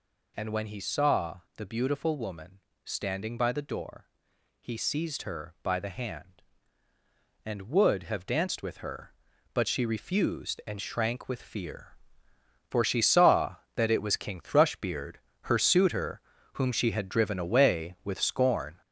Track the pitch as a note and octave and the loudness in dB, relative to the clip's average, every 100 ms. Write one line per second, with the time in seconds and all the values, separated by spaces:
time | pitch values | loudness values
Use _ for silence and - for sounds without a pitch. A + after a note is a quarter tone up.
0 | _ _ _ - A2 G#2+ G#2+ G#2 - - | _ _ _ -8 -2 -2 -4 -8 -6 0
1 | D3 A#2 E2 F2 _ - G2+ A#2 C3 C#3 | 4 2 0 -8 _ -12 -6 -2 0 0
2 | E3 D3+ G#2 E2 F2 F#2+ _ _ - - | -2 -2 -4 -6 -14 -20 _ _ -10 -6
3 | G2+ F#2+ G#2+ A#2 A#2+ C3 C#3+ G#2 D#2+ - | -4 -4 -4 0 0 0 -4 -4 -4 -12
4 | _ _ _ _ _ _ - A2+ - D3+ | _ _ _ _ _ _ -8 -4 -2 -2
5 | E3 - - E2 E2 _ G2 F#2 G2 F2+ | -4 -6 -6 -8 -8 _ -2 0 -2 -6
6 | A#2+ D#2 - _ _ _ _ _ _ _ | -6 -8 -12 _ _ _ _ _ _ _
7 | _ _ _ _ A2 G#2 G2 E3 F#3+ G2 | _ _ _ _ -10 -8 0 4 4 2
8 | E2+ G#2 F#2 C3 F#3 - F#2 - D2+ C2+ | -2 -6 0 0 0 -4 -6 -6 -8 -8
9 | - _ _ _ _ - A#2 - A#2 A2+ | -12 _ _ _ _ -2 0 0 0 -2
10 | - F#3+ D3 D#2 - - - G#2+ - - | 0 0 0 -2 -6 -8 -8 -8 -6 -2
11 | A2+ B2 - B2 - G#2+ E2+ C#2 - - | -2 -2 -6 -8 -6 -6 -6 -8 -14 -20
12 | - - _ _ _ _ _ B2 A2+ B2 | -20 -20 _ _ _ _ _ 0 2 2
13 | - F3 F3 F#2+ D#2 F2+ _ - A2+ A2 | 4 8 8 8 2 -6 _ -2 2 2
14 | G#2 G2+ - F2+ - C#3+ E3 - F#2+ D2+ | 2 -2 -4 -10 2 4 4 0 -4 -4
15 | D2 - _ _ - A#2 - F3+ F#3+ A2 | -8 -14 _ _ -2 2 4 4 4 2
16 | D#2 - _ _ _ - B2+ A#2+ A#2 G2+ | -4 -6 _ _ _ -2 0 2 0 0
17 | F#2+ A2+ G#2+ F#2+ F2 A#2+ C3+ E2+ E2 - | -2 0 0 0 2 4 4 4 -6 -8
18 | G2+ F#2+ - - B2+ G2+ C#2 E2 _ | -6 -2 -4 2 2 2 -4 -12 _